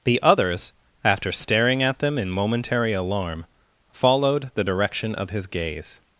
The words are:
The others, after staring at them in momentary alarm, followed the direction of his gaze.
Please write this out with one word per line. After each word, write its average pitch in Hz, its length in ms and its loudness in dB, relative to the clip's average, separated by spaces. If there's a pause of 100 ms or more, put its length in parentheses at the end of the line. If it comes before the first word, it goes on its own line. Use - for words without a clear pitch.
The - 180 2
others, 92 520 2 (300)
after 98 280 2
staring 123 520 2
at 131 160 0
them 147 180 -2
in 98 120 -4
momentary 113 640 0
alarm, 90 520 -4 (460)
followed 139 640 2
the 101 100 0
direction 101 520 -2
of 98 160 -6
his 101 160 -6
gaze. 82 540 -8 (200)